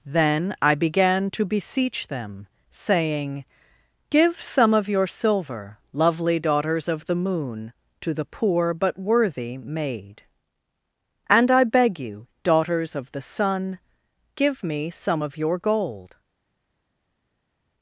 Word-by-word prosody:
Then 155 +5 +1
I 150 +1 +5
began 185 +5 +2
to 215 - -1
beseech 235 +6 -2
them, 105 -7 -9 0.2
saying: 145 - -2 0.6
"Give 335 +3 +4
some 230 -5 +4
of 210 -2 +2
your 190 -2 +2
silver, 140 - -2 0.2
lovely 165 +2 +2
daughters 155 0 0
of 160 -2 -3
the 175 - -1
Moon, 140 - -4 0.3
to 160 - -3
the 155 - -4
poor 175 -4 0
but 185 +3 -2
worthy 190 - 0
maid; 130 -9 -7 1.1
and 235 +5 +6
I 260 0 +7
beg 235 - +3
you, 110 -1 -11 0.2
daughters 165 -1 +1
of 135 -2 -8
the 140 - -8
Sun, 190 - -3 0.6
give 280 -6 0
me 155 -1 -4
some 160 -2 -2
of 150 +1 -6
your 160 +3 -1
gold." 175 - -3
165 Hz, 125 wpm, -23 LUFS, 145-195 Hz, 1.1 s, I